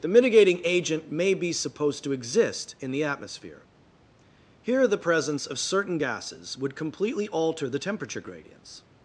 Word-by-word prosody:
The - - -3
mitigating 215 -4 +7
agent 160 -3 0
may 180 +5 +2
be 175 -2 -2
supposed 150 -1 -2
to 140 - -4
exist 130 - -1
in 130 -1 -7
the 145 +3 -1
atmosphere 140 -2 -7 1.0
here 255 +2 +3
the 205 -2 +1
presence 150 -5 0
of 140 - -9
certain 190 +2 0
gases 125 - -5
would 135 +1 -6
completely 205 - -3
alter 160 -5 -2
the 140 +3 -3
temperature 200 +7 -6
gradients. - - -18
160 Hz, 155 wpm, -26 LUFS, 145-195 Hz, 1.0 s, mitigating